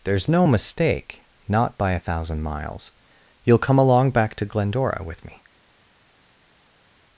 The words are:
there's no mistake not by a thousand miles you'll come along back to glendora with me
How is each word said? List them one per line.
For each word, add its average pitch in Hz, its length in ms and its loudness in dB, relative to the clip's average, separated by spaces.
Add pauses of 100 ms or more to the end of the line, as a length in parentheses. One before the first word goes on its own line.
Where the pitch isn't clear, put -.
there's 98 240 0
no 175 200 4
mistake 123 760 0 (260)
not 110 300 -2
by 95 140 -2
a 90 80 -2
thousand 82 420 -6
miles 76 500 -8 (520)
you'll 117 140 6
come 135 200 2
along 131 340 4
back 110 240 0
to 104 100 -4
glendora 104 580 -4
with 82 200 -14
me - 180 -20 (1800)